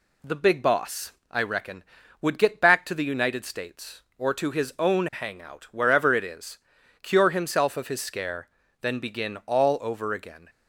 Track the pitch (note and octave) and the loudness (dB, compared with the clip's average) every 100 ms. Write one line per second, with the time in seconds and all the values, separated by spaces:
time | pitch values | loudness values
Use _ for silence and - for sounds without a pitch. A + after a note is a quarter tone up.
0 | _ _ C#3 D3 G3 D3+ C3 G#2 - - | _ _ -8 2 2 4 4 2 0 -10
1 | - _ _ A#2+ A2 G2+ - F#2+ _ - | -12 _ _ -2 0 -2 -4 -16 _ -20
2 | - _ D3+ C#3+ G#3+ G#3+ F3 F3 - D#3+ | -20 _ -2 2 2 6 6 6 4 -4
3 | D3 C3+ B2 B2 - - F2 - - - | -2 0 0 -2 -10 -10 -12 -14 -18 -18
4 | _ _ C3 C3+ D3+ D3 B2+ - E3+ F#3 | _ _ -4 -2 -2 -2 -4 -2 0 0
5 | F3 - A2+ F#2 D#2+ C#2+ - A2+ A#2+ C#3 | -2 -6 -10 -10 -18 -18 -16 0 4 4
6 | D3 A#2+ F#2+ D#2+ - - _ _ _ _ | 4 0 -2 -12 -16 -18 _ _ _ _
7 | - F#3+ G3 F3 E3+ - C#3+ - B2+ C3 | 0 4 4 2 -2 0 0 -2 -8 -8
8 | - G2+ F#2 F2 - _ _ _ B2 B2 | -6 -8 -6 -8 -12 _ _ _ -6 -4
9 | A#2 A2 G#2+ G2+ - B2 C#3 C#3+ A2+ A2 | -6 -6 -8 -8 -2 2 4 2 -4 -4
10 | G#2+ G#2 F2 D#2+ E2+ _ | -4 -6 -8 -20 -20 _